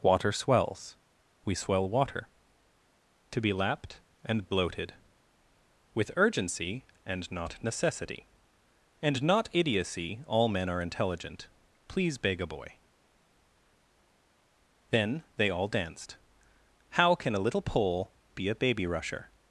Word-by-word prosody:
Water 95 +2 +5
swells. - - +2 0.5
We - - 0
swell 95 -1 +1
water. 130 +3 0 1.0
To 125 - -1
be 105 -2 +3
lapped 95 0 -2 0.2
and 110 -4 -1
bloated. 90 -2 -1 1.0
With - - 0
urgency 90 +6 +2 0.2
and 90 -2 -5
not 85 -1 -7
necessity 115 0 -2 0.7
and 145 -3 +2
not 205 +8 +5
idiocy. 100 - 0
All 115 +1 +5
men 95 -4 -1
are 90 0 -1
intelligent. 85 0 -4 0.4
Please 175 -7 0
beg 95 -5 +1
a 90 - -3
boy. - - -12 2.2
Then 120 +7 +2
they 105 -2 +5
all 95 +1 0
danced. 95 -8 -4 0.7
How 175 +1 +7
can 130 -8 -2
a 100 - +1
little 200 - +1
Pole 90 - 0 0.2
be 95 - -3
a 105 - +1
baby 115 -4 +2
rusher. 85 -2 -4
100 Hz, 120 wpm, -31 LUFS, 90-125 Hz, 2.2 s, How